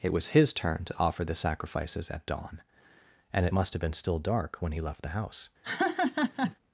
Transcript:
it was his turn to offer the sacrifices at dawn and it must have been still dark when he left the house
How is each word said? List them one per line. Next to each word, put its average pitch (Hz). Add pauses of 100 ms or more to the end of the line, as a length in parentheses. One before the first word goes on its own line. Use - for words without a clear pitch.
it 90
was 85
his 151
turn 82
to -
offer 85
the 82
sacrifices -
at -
dawn - (720)
and 95
it 87
must 92
have 85
been 82
still 85
dark 95
when 80
he 78
left 76
the -
house - (1300)